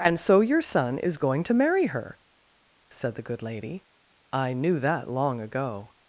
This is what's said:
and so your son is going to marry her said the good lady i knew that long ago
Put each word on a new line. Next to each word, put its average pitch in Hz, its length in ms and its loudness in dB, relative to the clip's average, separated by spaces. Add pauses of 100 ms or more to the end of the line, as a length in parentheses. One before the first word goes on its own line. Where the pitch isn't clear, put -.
and 170 160 2
so 196 220 6
your 277 220 4
son 131 360 0
is 165 200 -2
going 143 260 0
to 240 100 -2
marry 311 340 2
her 127 320 -8 (680)
said - 280 -6
the 113 100 -12
good 117 160 -6
lady 113 400 -8 (500)
i 127 200 0
knew 151 260 2
that 139 320 -2
long 131 300 0
ago 110 540 -6 (140)